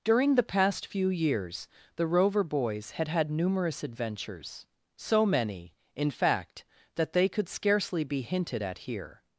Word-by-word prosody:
During 255 +6 +5
the 245 - +5
past 195 -1 +1
few 190 -1 0
years 140 - -1 0.3
the 170 0 0
Rover 195 +4 +4
boys 115 - -3
had 160 - -2
had 160 -1 +1
numerous 170 +1 0
adventures, 115 -3 -7 0.3
so 220 0 +3
many, 100 - -1 0.2
in 145 +2 0
fact, 140 - 0 0.3
that 160 -1 -1
they 180 +2 +5
could 210 -3 -2
scarcely 200 -5 +1
be 140 -2 -3
hinted 130 - -3
at 95 -2 -5
here. - - -8
165 Hz, 155 wpm, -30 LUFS, 120-195 Hz, 0.3 s, During